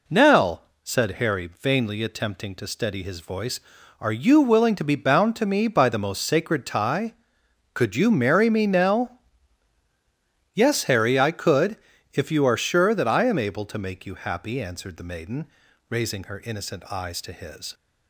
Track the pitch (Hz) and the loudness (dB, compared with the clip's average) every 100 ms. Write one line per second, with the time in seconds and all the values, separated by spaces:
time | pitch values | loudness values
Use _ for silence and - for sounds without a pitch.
0 | _ 165 294 214 95 82 _ _ - - | _ 4 8 6 4 -4 _ _ -4 -2
1 | 110 92 117 98 87 - 135 135 110 104 | -2 -2 -2 -2 -6 -6 -2 0 0 -4
2 | 110 - 110 98 101 92 104 - 110 98 | -6 -6 -8 -6 -12 -12 -12 -6 -6 -6
3 | 92 87 - 92 120 - _ - - _ | -10 -12 -10 -8 -8 -10 _ -20 -20 _
4 | 107 110 170 302 254 220 233 202 147 143 | -4 -2 4 6 6 4 4 0 -2 0
5 | 135 147 220 226 202 196 226 180 127 113 | 2 4 2 0 -2 -2 0 2 2 2
6 | 101 98 - 160 165 156 - 110 107 160 | -4 -6 -2 -2 0 -6 -4 -2 -2 -4
7 | 226 _ _ _ _ _ _ - 117 123 | -6 _ _ _ _ _ _ -2 -2 2
8 | 220 180 123 175 226 220 208 185 185 214 | 2 4 4 4 4 2 2 2 2 0
9 | 247 - _ _ _ _ _ _ _ _ | -2 -10 _ _ _ _ _ _ _ _
10 | _ _ _ _ _ - 262 285 - 120 | _ _ _ _ _ 2 2 2 2 2
11 | 110 131 143 170 - 139 190 220 _ _ | 4 2 2 2 2 4 2 -4 _ _
12 | _ - 143 156 135 113 - 180 185 208 | _ -4 -2 2 2 2 0 2 2 2
13 | 113 135 247 180 101 101 104 107 95 92 | 0 2 2 0 -2 -6 -8 -8 -8 -10
14 | 101 90 104 87 107 131 92 87 98 82 | -12 -10 -8 -8 -6 -8 -8 -10 -14 -14
15 | 87 87 85 131 160 _ _ _ _ 117 | -12 -12 -8 -10 -10 _ _ _ _ -4
16 | 113 101 90 98 113 107 - 90 - 95 | -4 -6 -12 -12 -10 -10 -10 -12 -10 -8
17 | 90 87 - - 82 - - - _ _ | -8 -10 -12 -16 -16 -14 -16 -18 _ _